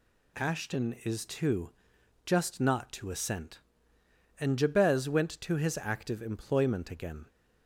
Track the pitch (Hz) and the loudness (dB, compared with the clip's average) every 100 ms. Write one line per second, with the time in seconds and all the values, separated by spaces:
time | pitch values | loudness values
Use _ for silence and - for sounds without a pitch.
0 | _ _ _ - 139 160 - 143 117 120 | _ _ _ -4 -2 -2 -2 -2 -2 -2
1 | 113 110 - - 160 101 85 _ _ _ | -4 -4 -6 -2 0 0 -2 _ _ _
2 | _ _ - 180 165 - 131 127 - - | _ _ 2 2 2 2 2 2 -4 -10
3 | 95 87 - 98 80 - _ _ _ _ | -8 -6 -4 -4 -6 -16 _ _ _ _
4 | _ _ _ - 143 127 147 175 190 131 | _ _ _ -6 -2 2 2 6 6 4
5 | 139 151 160 - - 160 160 - 107 110 | 2 0 0 -6 -2 0 0 -2 -4 -4
6 | - 110 113 107 - 135 135 101 85 90 | -4 -6 -6 -8 0 2 4 0 -4 -8
7 | 87 76 76 _ _ _ | -8 -8 -14 _ _ _